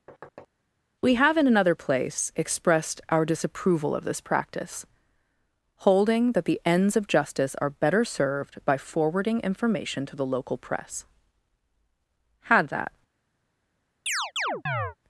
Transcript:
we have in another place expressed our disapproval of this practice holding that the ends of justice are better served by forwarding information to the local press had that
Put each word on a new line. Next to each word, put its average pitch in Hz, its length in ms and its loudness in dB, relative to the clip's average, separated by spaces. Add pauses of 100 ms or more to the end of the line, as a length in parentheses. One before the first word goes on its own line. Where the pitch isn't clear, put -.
(1000)
we 247 140 4
have 285 240 4
in 294 100 4
another 196 280 4
place - 600 -4
expressed - 680 -2 (100)
our 160 120 2
disapproval 160 720 0
of - 80 -6
this - 160 -4
practice - 680 -6 (960)
holding 226 520 4
that 180 140 0
the 160 180 0
ends 185 320 4
of 208 100 0
justice 143 540 0
are 143 80 -2
better 160 340 0
served 139 640 -4
by 139 140 2
forwarding 190 600 -2
information 185 680 -2
to - 80 -16
the 139 100 -4
local 127 320 -4
press - 480 -10 (1400)
had 185 240 4
that - 280 -8 (2250)